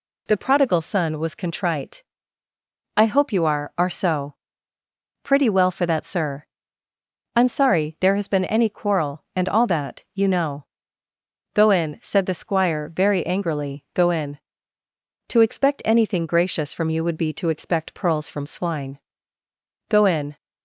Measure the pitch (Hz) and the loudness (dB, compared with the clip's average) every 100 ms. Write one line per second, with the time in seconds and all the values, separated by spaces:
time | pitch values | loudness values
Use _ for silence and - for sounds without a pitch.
0 | _ _ - 208 - 277 262 170 - 202 | _ _ -4 -2 0 0 2 0 0 -2
1 | 165 156 160 - 175 - 180 156 131 - | -2 -2 -6 -4 -6 -4 -4 -4 -8 -14
2 | _ _ _ _ _ _ _ _ _ - | _ _ _ _ _ _ _ _ _ 0
3 | 220 240 285 190 160 147 147 - 180 - | 2 2 0 0 0 0 -4 -2 -2 0
4 | 185 151 143 _ _ _ _ _ _ _ | 0 0 -4 _ _ _ _ _ _ _
5 | _ _ - 277 262 185 185 - 170 160 | _ _ -2 2 4 2 0 0 -2 -2
6 | - 180 151 139 _ _ _ _ _ _ | -2 -4 -4 -6 _ _ _ _ _ _
7 | _ _ _ 233 247 - 269 175 151 - | _ _ _ 0 0 2 2 2 -2 0
8 | 185 196 196 190 185 220 226 - 208 196 | 0 0 0 -2 0 0 0 -2 -2 0
9 | 147 143 _ - 175 214 233 160 139 - | -2 -6 _ -4 0 0 0 0 -2 -10
10 | _ - 196 180 160 143 _ _ _ _ | _ -2 0 2 -2 -6 _ _ _ _
11 | _ _ _ _ _ - 214 185 156 - | _ _ _ _ _ 2 4 4 0 -6
12 | - 202 185 175 - 196 185 151 151 165 | -2 0 0 -6 -2 0 0 -2 -4 0
13 | 196 196 165 185 185 151 143 143 _ - | 0 2 -2 -2 -2 -2 -4 -8 _ 0
14 | 175 170 143 143 _ _ _ _ _ _ | 2 2 -4 -10 _ _ _ _ _ _
15 | _ _ _ 233 226 - 269 285 - 233 | _ _ _ 2 4 4 0 0 0 2
16 | 220 175 165 170 185 - 147 - 160 160 | 2 -2 0 0 0 -2 -4 -2 -2 0
17 | 170 165 160 151 165 156 - 160 - - | -2 -2 -4 0 -2 -2 -2 -2 -4 -4
18 | 180 156 147 147 143 - 170 156 135 139 | -2 0 -2 -8 -8 -4 -4 -4 -6 -12
19 | _ _ _ _ _ _ _ _ _ 208 | _ _ _ _ _ _ _ _ _ 4
20 | 208 160 143 147 _ _ | 4 2 -4 -10 _ _